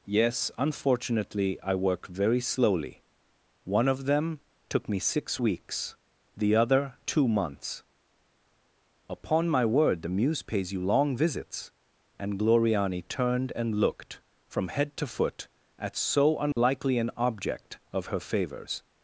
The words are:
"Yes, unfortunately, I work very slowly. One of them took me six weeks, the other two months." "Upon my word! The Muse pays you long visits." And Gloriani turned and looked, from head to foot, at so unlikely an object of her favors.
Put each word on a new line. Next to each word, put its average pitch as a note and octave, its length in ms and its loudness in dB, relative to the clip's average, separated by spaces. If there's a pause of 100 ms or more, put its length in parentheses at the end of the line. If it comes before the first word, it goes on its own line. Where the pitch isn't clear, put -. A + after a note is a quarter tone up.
"Yes, A2+ 520 0
unfortunately, A#2+ 1040 0
I G2 140 2
work F#2 320 0
very G2+ 320 2
slowly. G2+ 640 0 (600)
One G#2+ 240 2
of C3+ 180 0
them D3+ 340 0 (300)
took - 180 0
me G2+ 100 0
six - 420 -4
weeks, - 580 -2 (400)
the G#2 180 2
other B2+ 520 2
two C3+ 240 2
months." F2 560 -2 (1200)
"Upon E3 400 -2
my C3 160 2
word! A2 380 2
The F2 60 -4
Muse A2+ 340 0
pays F#2+ 300 -4
you F#2 100 -4
long B2+ 320 2
visits." A#2+ 560 -4 (480)
And G2+ 200 -4
Gloriani G#2+ 640 2
turned B2 520 -2
and A#2 200 -2
looked, - 460 -2 (260)
from F#2+ 220 -4
head D3 280 -2
to C#3 100 -4
foot, - 400 -4 (320)
at G2+ 160 -6
so D3 440 0
unlikely C3 600 0
an A#2 160 0
object G#2 640 -4 (140)
of F#2+ 140 -2
her G2 120 -2
favors. D#2 640 -4 (200)